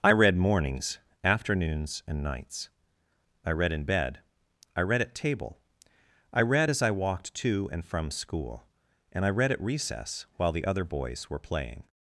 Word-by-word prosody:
I - - +11
read 105 -3 +8
mornings, 90 -8 +2 0.3
afternoons, 90 -7 +1
and 75 -3 -4
nights. 70 -2 -6 0.8
I 80 - 0
read 85 +2 +2
in 75 -2 -3
bed, - - +1 0.6
I 85 - +2
read 115 +7 +3
at 120 0 -1
table, 145 +3 -3 0.7
I 120 - +5
read 145 +7 +5
as 145 - +2
I 115 -3 +5
walked 95 -2 -2
to 100 -5 0
and 85 -1 -5
from 80 -3 -4
school, 75 - -5 0.5
and 90 +2 -2
I - - +4
read 125 +7 +3
at 130 - 0
recess 140 +8 -3
while 85 -2 +2
the 85 - -2
other 95 -1 0
boys 70 -7 -6
were - - -5
playing. 65 -2 -6
95 Hz, 170 wpm, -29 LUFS, 80-110 Hz, 0.8 s, I